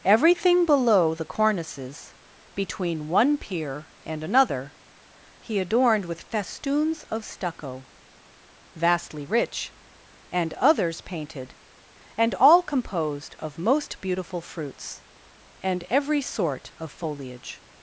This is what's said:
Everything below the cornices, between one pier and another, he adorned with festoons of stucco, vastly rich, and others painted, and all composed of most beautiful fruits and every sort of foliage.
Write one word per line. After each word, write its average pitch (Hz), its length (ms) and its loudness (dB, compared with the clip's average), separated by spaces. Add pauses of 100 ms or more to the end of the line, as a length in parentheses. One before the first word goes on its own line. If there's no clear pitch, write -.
Everything 339 600 4
below 233 480 4
the 160 160 -6
cornices, 165 840 -4 (400)
between 170 520 -4
one 240 300 4
pier 151 520 -6 (140)
and 156 200 -6
another, 165 500 0 (640)
he 214 200 -4
adorned 214 460 2
with 165 180 -6
festoons 294 880 -2
of 220 120 -4
stucco, 139 600 -8 (920)
vastly 160 520 0
rich, - 480 -2 (560)
and 165 220 -2
others 214 480 2
painted, 151 540 -8 (600)
and 226 180 2
all 330 280 6
composed 160 760 -2
of 156 180 -8
most 247 420 0
beautiful 180 400 -4
fruits - 640 -10 (580)
and 185 280 -2
every 285 320 2
sort 151 580 -4
of 160 140 -10
foliage. 139 680 -8 (220)